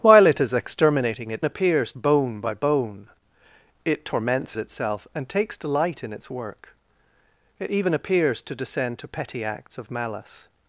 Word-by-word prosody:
While 220 -3 +12
it 145 - +5
is 135 - +2
exterminating 125 -3 +2
it 110 +5 -6
appears 170 +1 +2
bone 130 -4 +2
by 115 0 -2
bone. 110 -4 0 0.8
It - - 0
torments 125 +1 -1
itself, 105 -2 -4
and 145 -5 -6
takes 205 +2 0
delight 155 +1 -1
in 110 - -7
its 105 - -12
work. 120 -6 -10 0.8
It - - -5
even 200 -3 +1
appears 170 +1 +2
to 145 - -8
descend 130 -2 -3
to - - -11
petty 130 -6 -7
acts 110 -1 -7
of 120 -5 -12
malice. 120 -4 -7
130 Hz, 155 wpm, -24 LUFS, 115-155 Hz, 0.8 s, While